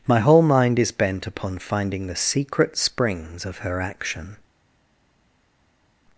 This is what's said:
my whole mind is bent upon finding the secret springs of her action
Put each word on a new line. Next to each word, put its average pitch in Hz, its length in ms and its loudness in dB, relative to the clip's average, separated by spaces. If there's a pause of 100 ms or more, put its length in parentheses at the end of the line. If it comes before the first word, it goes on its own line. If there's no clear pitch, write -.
my 120 120 4
whole 151 220 8
mind 127 380 4
is 113 120 2
bent 95 360 -2
upon 95 320 -8
finding 98 480 -4
the 87 80 -8
secret - 600 -2
springs 87 720 -4
of 92 140 -10
her 90 200 -4
action 92 580 -8 (1800)